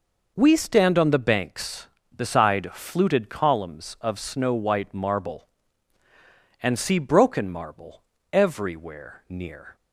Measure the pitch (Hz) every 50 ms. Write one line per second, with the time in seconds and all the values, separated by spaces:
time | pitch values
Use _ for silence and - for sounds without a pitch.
0 | _ _ _ _ _ _ _ 185 240 311 320 311 - - - 220 185 185 180 170
1 | 165 151 143 139 117 123 110 101 90 - _ - - - - - - _ _ _
2 | _ _ - - 123 - - 127 110 104 98 98 87 98 - - - - - 165
3 | 196 185 151 123 107 _ - - 156 151 135 110 98 87 76 78 - - - _
4 | - 113 104 - - - - 139 131 127 123 117 104 104 104 104 98 - - 98
5 | 95 98 101 101 90 87 80 76 _ _ _ _ _ _ _ _ _ _ _ _
6 | _ _ _ _ _ _ _ _ _ _ _ _ - 123 123 - - - 190 180
7 | 139 - 147 185 254 262 - - 104 95 87 85 82 76 - - 82 80 - _
8 | _ _ _ _ _ _ - 190 202 185 143 110 101 92 82 80 82 82 78 76
9 | 71 65 - - _ _ 92 90 87 82 73 69 67 - - _ _ _